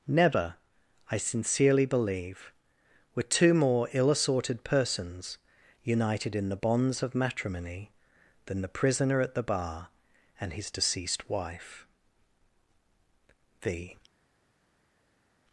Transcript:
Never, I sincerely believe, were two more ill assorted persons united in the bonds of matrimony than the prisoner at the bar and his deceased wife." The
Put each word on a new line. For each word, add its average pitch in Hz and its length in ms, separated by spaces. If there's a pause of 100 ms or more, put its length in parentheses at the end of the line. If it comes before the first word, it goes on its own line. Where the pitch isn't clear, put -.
Never, 135 480 (540)
I 113 80
sincerely 135 680
believe, 98 640 (640)
were 123 80
two 170 300
more 123 400
ill 131 160
assorted 131 560
persons 92 760 (440)
united 110 540
in 98 140
the 98 60
bonds 120 460
of 127 140
matrimony 95 760 (540)
than 98 160
the 95 60
prisoner 135 520
at 127 140
the 123 100
bar 85 460 (500)
and 90 140
his 98 160
deceased - 600
wife." 90 560 (1800)
The 90 380 (1500)